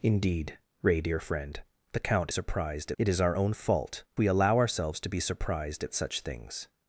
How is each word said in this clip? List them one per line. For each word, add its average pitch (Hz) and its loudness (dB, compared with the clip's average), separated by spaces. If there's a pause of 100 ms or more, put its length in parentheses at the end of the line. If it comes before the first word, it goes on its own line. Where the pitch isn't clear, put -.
Indeed, 92 2 (240)
ray 85 4
dear 80 -2
friend," 73 -6 (300)
the - -2
Count 90 0
surprised," 78 -4
it 110 2
is 92 2
our 87 4
own 101 2
fault - -2 (140)
we 110 4
allow 98 6
ourselves 90 0
to - -6
be 98 -2
surprised 76 -4
at - -8
such - -4
things. 58 -10 (180)